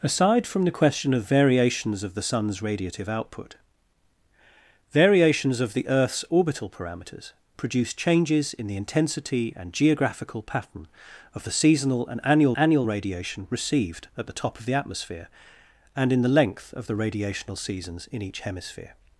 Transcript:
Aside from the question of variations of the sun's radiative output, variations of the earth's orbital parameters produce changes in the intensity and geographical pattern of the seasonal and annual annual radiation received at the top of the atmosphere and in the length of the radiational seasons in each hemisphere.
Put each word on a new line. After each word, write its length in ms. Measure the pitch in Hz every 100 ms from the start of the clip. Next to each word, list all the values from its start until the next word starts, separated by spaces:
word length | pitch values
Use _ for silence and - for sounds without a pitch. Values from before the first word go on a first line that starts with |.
Aside 440 | 139 - 185 240 -
from 180 | 196
the 60 | 180
question 420 | - 151 - 139
of 140 | 131 98
variations 760 | 139 139 127 123 - 113 101
of 120 | 98
the 80 | 98
sun's 360 | - 120 107 95
radiative 480 | 107 101 110 - 101
output, 500 | 110 - - - - _ _ _ _ _ _ _ _ _ _ _ _ _
variations 720 | 147 185 196 160 147 135 120
of 160 | 120
the 120 | 127 -
earth's 380 | 135 127 - -
orbital 400 | 170 165 139 101
parameters 640 | - 85 87 - - - _ _
produce 380 | - 123 123 117
changes 640 | - - 170 156 151 143
in 100 | -
the 120 | 104 98
intensity 760 | 104 160 165 - - 123 113
and 180 | - 90
geographical 680 | - 151 147 135 - - 113
pattern 460 | - 120 - - 78 _ - - -
of 80 | -
the 80 | -
seasonal 560 | - 156 151 135 123 120
and 120 | 120
annual 340 | 135 151 143
annual 320 | 120 160 151 117
radiation 640 | 104 98 90 90 - 95
received 560 | 120 - 147 92 82 - -
at 120 | 113
the 40 |
top 240 | - 117 -
of 100 | 110
the 80 |
atmosphere 540 | 135 139 98 - 82 - - - - _ _ _ -
and 160 | 131
in 100 | 127
the 60 | 123
length 440 | 147 117 - -
of 120 | - 113
the 80 |
radiational 640 | 107 110 104 101 95 - 95
seasons 480 | - 95 87 85 -
in 100 | 123
each 180 | 98 -
hemisphere. 520 | 107 92 - - 85 - _